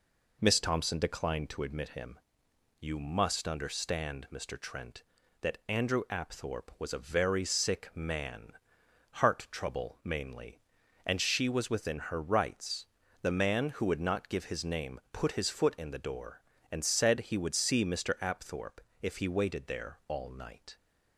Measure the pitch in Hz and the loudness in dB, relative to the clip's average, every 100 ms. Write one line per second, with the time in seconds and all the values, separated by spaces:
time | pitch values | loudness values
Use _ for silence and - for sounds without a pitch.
0 | _ _ _ _ 107 - - 82 - 82 | _ _ _ _ 6 6 4 2 2 2
1 | 85 - 82 78 76 - 71 73 69 - | 0 2 0 0 -2 -4 -4 -4 -6 -6
2 | 60 - _ _ _ _ _ _ 78 76 | -10 -14 _ _ _ _ _ _ -4 -4
3 | 71 90 90 - 85 78 71 - - 82 | -2 2 2 2 -2 -4 -4 -4 -2 -2
4 | 78 69 - 69 - - - 65 62 - | -2 -6 -10 -10 -8 -10 -8 -10 -10 -14
5 | _ _ _ _ 82 - - 110 120 127 | _ _ _ _ -2 -2 -2 0 2 2
6 | - 92 82 - 69 62 - - 78 69 | 0 -4 -4 -8 -6 -6 -8 -8 -6 -6
7 | 67 82 92 95 92 - - 92 - - | 0 4 4 4 2 2 2 0 -4 -4
8 | 82 78 69 57 55 - _ _ _ _ | -2 -2 -4 -8 -16 -20 _ _ _ _
9 | _ - 123 - - - 80 - 58 - | _ 4 4 4 -6 -4 -2 -2 -6 -6
10 | - 78 67 60 58 - _ _ _ _ | -2 -2 -2 -10 -12 -16 _ _ _ _
11 | - 95 - - 127 123 - 107 - 73 | 0 2 2 2 2 2 2 0 0 -2
12 | - 85 78 107 71 - - - - _ | -2 -4 2 4 4 -4 -8 -8 -10 _
13 | _ _ 92 90 98 107 147 - 101 78 | _ _ 2 4 4 4 0 0 2 4
14 | 87 98 - 95 - 85 82 82 67 65 | 2 0 0 -4 -2 -4 -2 -2 -4 -10
15 | _ - 151 - - - 151 - 78 - | _ -2 0 0 -2 2 2 2 -8 -6
16 | - 64 60 - _ _ _ 82 - - | -4 -6 -8 -14 _ _ _ -2 0 4
17 | 117 117 - 104 82 - - 127 95 87 | 4 4 0 0 0 0 2 4 4 0
18 | - - 92 92 - 69 55 - - _ | 0 0 -2 -4 -6 -8 -8 -12 -20 _
19 | 95 - 95 92 101 73 69 64 55 - | -6 -2 -2 2 0 -2 -6 -6 -6 -14
20 | - 73 64 64 60 53 - - _ _ | -8 -6 -6 -12 -14 -14 -20 -20 _ _
21 | _ | _